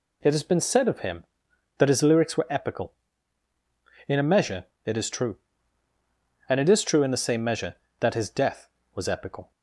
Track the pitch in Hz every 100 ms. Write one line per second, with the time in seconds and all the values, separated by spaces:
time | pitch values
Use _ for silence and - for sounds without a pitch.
0 | _ _ 147 151 - 175 - 247 233 -
1 | 98 87 - _ _ _ _ _ 139 131
2 | 151 160 156 - - 143 - - 90 _
3 | _ _ _ _ _ _ _ _ _ -
4 | - 143 143 196 - 92 - _ - 110
5 | - - 123 - _ _ _ _ _ _
6 | _ _ _ _ _ 131 147 208 - 156
7 | 135 127 - 117 117 110 90 - _ _
8 | 117 117 104 - 131 - _ _ _ -
9 | 92 90 98 - - _